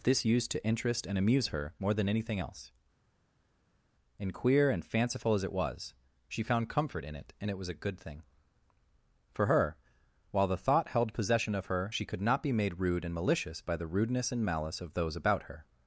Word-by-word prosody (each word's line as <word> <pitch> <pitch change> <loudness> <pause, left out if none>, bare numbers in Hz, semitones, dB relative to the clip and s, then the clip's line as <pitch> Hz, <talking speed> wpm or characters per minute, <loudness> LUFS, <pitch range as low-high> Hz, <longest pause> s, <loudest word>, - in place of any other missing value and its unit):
This 130 0 +4
used 120 +1 +3
to - - -2
interest 120 +1 0
and 100 - -3
amuse 110 +6 +4
her 75 +1 -5
more 100 +2 +1
than 105 -2 +1
anything 110 -1 -1
else; 95 - -7 1.5
and 95 -2 -4
queer 140 +2 +5
and - - -2
fanciful 115 -1 +1
as 95 - 0
it - - -3
was, - - -3 0.3
she - - -4
found 115 0 +1
comfort 150 - -2
in 75 - -8
it 70 - -13
and 105 - -5
it 100 -2 -3
was 90 -1 -6
a 85 - -7
good 100 -2 -4
thing 80 0 -13 1.1
for - - +1
her. 75 +1 +3 0.5
While 100 -1 +3
the 95 -1 0
thought 150 +5 +3
held 120 -3 +1
possession 110 0 +1
of 95 -1 -3
her, 95 +3 -1
she 110 -1 -2
could 95 - -6
not 125 +7 +3
be 140 -2 -1
made 100 -5 0
rude 90 -1 0
and 85 -1 -4
malicious 85 -1 0
by 85 - -3
the 85 -1 -5
rudeness 120 +7 +1
and 120 -3 -1
malice 80 -3 -2
of 85 -4 -9
those 80 -3 -2
about - - +2
her. 75 +1 -15
100 Hz, 210 wpm, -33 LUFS, 90-115 Hz, 1.5 s, queer